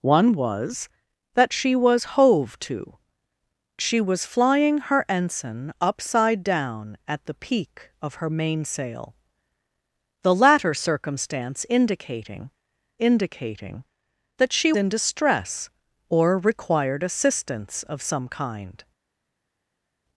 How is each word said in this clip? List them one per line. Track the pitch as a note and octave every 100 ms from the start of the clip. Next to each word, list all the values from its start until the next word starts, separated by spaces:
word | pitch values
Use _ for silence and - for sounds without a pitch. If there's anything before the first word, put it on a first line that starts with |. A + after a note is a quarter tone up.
One | C3 D3+ A#3
was, | F3+ B2 G2+ C#3+ B3+ - _ _ _ _
that | - B3+
she | - C4+
was | B3+ A#3+ A#3+ -
hove | - C4+ F3 A#2+ -
to; | - A#2 - _ _ _ _ _ _ _ _ -
she | - A#3
was | G3 F#3
flying | - - B3 C#4+ D4 D4
her | - C#4 -
ensign | F#3 F3+ - B2 A2+ C#3+ -
upside | F3+ - - A#3 A3 A3
down | F3+ E3+ C3 A2 G#2+ G#2+ -
at | D3+
the | -
peak | D3 - A#3+ - - - _
of | D3+
her | - D#3+
mainsail, | D#3+ D#3+ D#3+ D3+ - B2+ A#2 A#2+ _ _ _ _ _ _ _ _ _ _ _
the | F#3
latter | F3+ C4 D4 F3+
circumstance | C#3+ - D3+ D3 C#3 - C#3 B2 C3+ -
indicating | A#3+ A#3+ F#3+ - A#2 G#2+ G2 A2+ _ _ _ _ _
indicating | A#3 A#3+ F#3 - A#2 G#2 F#2+ F#2+ - _ _ _ _ _
that | C4
she | - D#4+
in | B3+ G3
distress | G#3+ - - D4+ D3+ F#2 - - _ _ _ _
or | E3 E3 F#3
required | G3 A#3 - D#3+ C3+ C#3
assistance | F3+ - C#4 - - A#2 G2+ -
of | - C#3+
some | - D3 B2
kind. | - C3 G#2+ F#2+ - - _ _ _ _ _ _ _ _ _ _ _ _